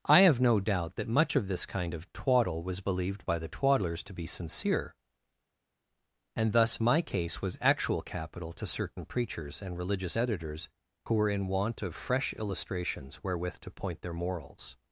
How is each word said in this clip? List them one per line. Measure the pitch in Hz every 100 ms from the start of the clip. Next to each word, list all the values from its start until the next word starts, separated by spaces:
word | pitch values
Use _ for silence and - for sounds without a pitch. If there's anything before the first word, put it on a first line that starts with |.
I | - 160
have | 196 120
no | 123 107
doubt | 98 95 82
that | - 107
much | 123 156
of | 139 95
this | 90
kind | - 95 87
of | 82 -
twaddle | - - 127 101 82
was | 87 92
believed | 98 92 90 101
by | - 85
the | 80
twaddlers | - 139 135 90 85
to | -
be | 87
sincere; | 82 - 82 - 202 131 71 _ _ _ _ _ _ _ _ _ _ _ _ _ _ -
and | 110
thus | 113 113 -
my | 113 143
case | 175 92 85 -
was | 95 123
actual | 131 143 - 90
capital | - 90 80 90 85
to | - 101
certain | - 95 - -
preachers | 123 117 - 73 -
and | 95
religious | 87 90 101 90 110
editors | 123 95 80 76 - _ _ _ -
who |
were | 113 107
in | 101 95
want | 95 107 117
of | 95
fresh | - - 131 -
illustrations | - 107 95 - 92 87 - 67 -
wherewith | 95 87 87 -
to | -
point | - 95 85
their | 90
morals. | 85 87 90 71 - - - _